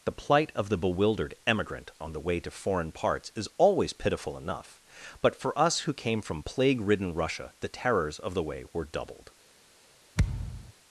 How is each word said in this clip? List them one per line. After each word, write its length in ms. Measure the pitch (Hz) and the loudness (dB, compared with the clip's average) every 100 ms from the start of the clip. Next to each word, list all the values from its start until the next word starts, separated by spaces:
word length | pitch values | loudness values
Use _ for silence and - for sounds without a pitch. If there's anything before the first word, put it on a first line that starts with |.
The 80 | - | -4
plight 400 | - - 147 156 | -6 4 4 4
of 140 | - 101 | -2 0
the 100 | 98 | 2
bewildered 560 | 92 90 104 107 76 - | 2 4 4 2 -4 -2
emigrant 460 | - 107 85 - - - | 0 0 0 -8 -12 -12
on 100 | 78 | -8
the 80 | 78 | -4
way 200 | 87 87 | -2 -2
to 100 | 90 | -2
foreign 420 | - 104 92 80 | -6 0 0 -2
parts 400 | - 101 69 - | -2 0 0 -4
is 120 | - 101 - | -8 -8 4
always 340 | 185 175 85 | 4 6 0
pitiful 420 | - 104 87 - | 0 -2 -2 -4
enough, 460 | 67 69 71 - - _ - - - | -8 -6 -8 -10 -20 _ -18 -18 0
but 140 | 123 | 0
for 220 | - 131 - | 2 -2 2
us 240 | 165 - | 2 2
who 120 | - | -2
came 300 | 143 117 110 | -2 -2 -2
from 180 | - - | -2 -6
plague 400 | - - 131 131 | -4 2 4 4
ridden 320 | 101 101 95 | 4 2 2
Russia 400 | 82 80 - 65 - | 0 -2 -4 -10 -8
the 100 | - | -10
terrors 480 | - 127 107 76 - | -4 0 2 0 -4
of 160 | 95 | -4
the 100 | 90 | -2
way 220 | 78 67 64 | -2 -6 -6
were 120 | 85 | -6
doubled. 460 | 71 - 60 - - - - - - - - - - - - - - - - - _ | -4 -6 -8 -12 -20 -20 -20 -20 -20 -20 -20 -20 -4 2 2 2 -6 -10 -14 -20 _